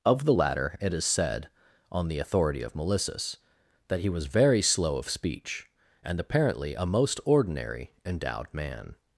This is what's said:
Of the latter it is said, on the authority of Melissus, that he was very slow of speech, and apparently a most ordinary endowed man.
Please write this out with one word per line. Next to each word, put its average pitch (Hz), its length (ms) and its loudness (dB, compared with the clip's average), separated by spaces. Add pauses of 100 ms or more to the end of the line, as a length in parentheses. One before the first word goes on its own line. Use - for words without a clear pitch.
Of 131 220 4
the 151 80 6
latter 71 480 0
it 95 120 0
is 82 120 -2
said, 76 440 -2 (420)
on 87 160 -2
the 78 120 -2
authority 73 440 0
of 58 100 -10
Melissus, - 640 -2 (500)
that 92 120 -2
he 98 100 0
was 85 160 -2
very 113 360 6
slow 80 360 2
of 64 120 -6
speech, - 600 -6 (340)
and 87 180 -4
apparently 73 520 0
a 90 120 -4
most 110 400 2
ordinary 73 640 0 (140)
endowed 67 480 -6
man. 62 420 -8 (240)